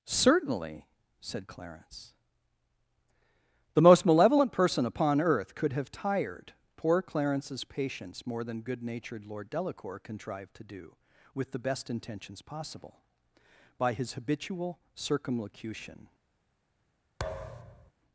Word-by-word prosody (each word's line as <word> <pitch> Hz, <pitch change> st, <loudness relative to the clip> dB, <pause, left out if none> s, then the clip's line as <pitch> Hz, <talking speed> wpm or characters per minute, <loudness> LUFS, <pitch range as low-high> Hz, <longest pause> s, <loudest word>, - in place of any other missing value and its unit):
"Certainly," 85 Hz, -, +3 dB, 0.3 s
said -, -, -9 dB
Clarence. -, -, -16 dB, 1.6 s
The -, -, +5 dB
most 175 Hz, +2 st, +11 dB
malevolent 230 Hz, -, +7 dB
person 180 Hz, -8 st, +2 dB
upon 145 Hz, +4 st, +2 dB
earth 160 Hz, -1 st, +1 dB
could 150 Hz, -4 st, -1 dB
have 140 Hz, -1 st, -4 dB
tired 200 Hz, -1 st, -4 dB, 0.2 s
poor 170 Hz, +3 st, +2 dB
Clarence's 145 Hz, -5 st, -3 dB
patience 135 Hz, -10 st, -8 dB
more 115 Hz, -1 st, -5 dB
than 115 Hz, -1 st, -8 dB
good 125 Hz, 0 st, -7 dB
natured 115 Hz, -2 st, -9 dB
Lord 105 Hz, -1 st, -11 dB
Delacour 170 Hz, -1 st, -6 dB
contrived 100 Hz, -3 st, -11 dB
to -, -, -17 dB
do, -, -, -16 dB, 0.4 s
with 135 Hz, -1 st, -6 dB
the 135 Hz, -, -6 dB
best 130 Hz, +1 st, -4 dB
intentions 105 Hz, -5 st, -9 dB
possible, 150 Hz, +9 st, -13 dB, 0.8 s
by 125 Hz, -1 st, +1 dB
his 120 Hz, +1 st, -6 dB
habitual 175 Hz, -, -5 dB, 0.2 s
circumlocution. 120 Hz, -5 st, -6 dB
135 Hz, 110 wpm, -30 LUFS, 115-160 Hz, 1.6 s, most